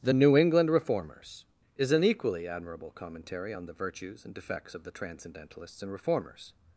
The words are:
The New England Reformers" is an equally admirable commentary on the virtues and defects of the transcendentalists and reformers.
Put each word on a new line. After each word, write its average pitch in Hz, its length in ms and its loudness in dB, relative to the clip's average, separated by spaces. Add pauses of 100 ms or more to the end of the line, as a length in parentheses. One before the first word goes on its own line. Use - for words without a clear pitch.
The 127 120 2
New 139 240 8
England 165 340 6
Reformers" 95 720 -2 (320)
is 135 140 0
an 160 140 4
equally 95 420 0
admirable 85 460 -10
commentary 87 600 -10
on 90 140 -10
the 85 80 -14
virtues 95 520 -10
and - 100 -14
defects 90 400 -10
of 82 80 -12
the 85 80 -14
transcendentalists 82 880 -14
and 98 100 -10
reformers. 98 640 -6 (220)